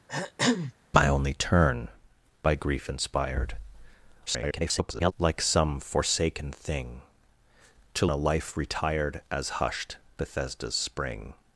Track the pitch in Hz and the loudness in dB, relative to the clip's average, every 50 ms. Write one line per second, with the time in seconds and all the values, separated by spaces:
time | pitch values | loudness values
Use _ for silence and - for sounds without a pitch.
0 | _ - - 147 190 - _ - - 247 233 190 156 127 - _ _ _ - - | _ -8 -8 -6 -6 -8 _ 2 2 2 4 2 -2 -6 -8 _ _ _ 4 6
1 | - 69 69 69 69 69 71 - - - 92 87 82 69 60 60 58 - - - | 6 6 4 2 2 0 -2 -2 0 4 6 6 6 6 4 0 -6 -10 -14 -20
2 | - - _ _ _ _ _ _ - 78 76 71 - 73 69 64 - - 69 69 | -20 -20 _ _ _ _ _ _ 2 2 2 2 0 -2 -2 -2 -4 -8 -6 -6
3 | - - - 69 69 65 65 65 65 - - - - - - - - - - - | -6 -2 0 -2 0 0 0 -2 -2 -2 -4 -8 -10 -12 -16 -18 -20 -20 -20 -20
4 | - - - - - - - 62 60 73 - - 82 80 - - 90 - - - | -20 -20 -20 -14 -6 -4 -4 -2 -2 -2 0 -2 -2 0 0 -2 -2 -2 -2 0
5 | 85 90 - - 85 80 80 - - - - 85 78 78 71 69 - - - 78 | 0 0 2 4 2 2 2 2 -2 2 4 4 4 4 0 -4 -6 -2 0 0
6 | 71 - - - 85 80 - - 76 69 - - - - 78 69 64 62 62 65 | 2 2 2 2 2 0 0 -4 -8 -8 -10 -8 -6 -4 -4 -4 -4 -8 -12 -14
7 | - _ _ _ _ _ _ _ _ _ _ - - - _ - - _ _ - | -16 _ _ _ _ _ _ _ _ _ _ -20 -20 -20 _ -20 -20 _ _ 2
8 | 101 85 71 71 73 76 78 80 - - - 80 73 - - - - 78 78 78 | 2 2 2 2 2 2 2 2 -2 -4 -4 -4 -4 -2 -2 -2 0 0 0 0
9 | 73 73 71 - - _ - 71 67 - - - - 62 - - - - - - | -2 -2 -4 -8 -8 _ -6 -4 -4 -6 -2 -2 -2 -2 -2 -6 -10 -10 -12 -18
10 | _ - - - - - - 73 67 65 - _ 62 58 - - - - _ - | _ -20 -6 -6 -6 -4 -2 -4 -4 -4 -6 _ -6 -6 -4 -4 -6 -6 _ -4
11 | 71 64 57 50 50 53 - _ _ _ _ | -4 -4 -4 -8 -10 -14 -16 _ _ _ _